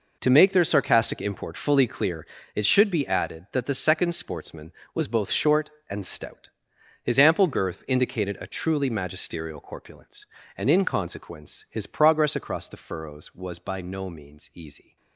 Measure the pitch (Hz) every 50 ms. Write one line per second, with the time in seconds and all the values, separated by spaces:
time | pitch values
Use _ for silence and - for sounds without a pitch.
0 | _ _ _ _ - 131 127 143 185 196 - 190 165 - - 143 - - 127 117
1 | 113 - 107 - 95 101 98 - 98 85 82 - - 147 147 139 131 110 - -
2 | 113 95 85 80 - - - - - _ _ 107 104 - - 196 220 202 180 156
3 | 135 - 95 90 87 82 82 82 90 _ - 131 120 - 135 - - - 160 -
4 | 180 170 165 - - - 92 82 - - - 78 76 82 _ - - _ _ -
5 | 156 101 117 113 101 - - - - 151 151 151 151 - _ _ _ _ 101 104
6 | 92 - - - - 62 - _ - - _ _ _ _ _ _ _ _ _ _
7 | _ - 120 123 139 156 165 - 196 160 120 107 95 92 87 - - - 127 127
8 | 127 - - 123 101 95 98 - - - - - - 165 160 147 139 131 113 101
9 | 92 92 92 92 - - - 80 80 80 78 73 - - 85 73 _ - 78 71
10 | 71 _ - - - _ _ - - - - - 95 123 160 196 190 - - 110
11 | 90 82 - 85 - - 85 78 76 - - - - _ _ 113 101 - - -
12 | 151 156 160 147 151 147 - 139 - - 95 85 - - - - - - 90 80
13 | 80 78 73 76 - - _ - 92 90 87 85 _ - 95 95 87 90 95 95
14 | 95 92 85 78 71 73 73 73 - - _ 90 82 76 - - _ _ _ _
15 | _ _ _